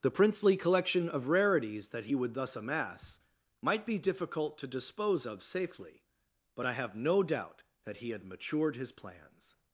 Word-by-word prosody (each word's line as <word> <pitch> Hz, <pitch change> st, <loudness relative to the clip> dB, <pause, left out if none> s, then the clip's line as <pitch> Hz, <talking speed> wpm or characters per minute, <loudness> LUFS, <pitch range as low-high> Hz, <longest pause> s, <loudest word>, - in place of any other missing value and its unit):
The 135 Hz, -, +3 dB
princely 205 Hz, -1 st, +6 dB
collection 180 Hz, -1 st, +3 dB
of 140 Hz, -6 st, -4 dB
rarities 140 Hz, -, +3 dB
that 115 Hz, -1 st, -7 dB
he 140 Hz, -, 0 dB
would 125 Hz, -3 st, -1 dB
thus 130 Hz, 0 st, -4 dB
amass -, -, -4 dB, 0.4 s
might 210 Hz, +1 st, +1 dB
be 220 Hz, -3 st, -1 dB
difficult 170 Hz, -5 st, -2 dB
to 140 Hz, -, -7 dB
dispose 135 Hz, -, -1 dB
of 105 Hz, -4 st, -9 dB
safely, 180 Hz, -1 st, -4 dB, 0.5 s
but 125 Hz, -, -4 dB
I 125 Hz, -, +1 dB
have 120 Hz, -6 st, -5 dB
no 170 Hz, -, +4 dB
doubt 160 Hz, -4 st, -4 dB, 0.2 s
that 105 Hz, -1 st, -10 dB
he 120 Hz, +2 st, -7 dB
had 105 Hz, -5 st, -7 dB
matured 150 Hz, -, -1 dB
his 125 Hz, -1 st, -6 dB
plans. -, -, -16 dB
150 Hz, 175 wpm, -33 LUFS, 120-185 Hz, 0.5 s, princely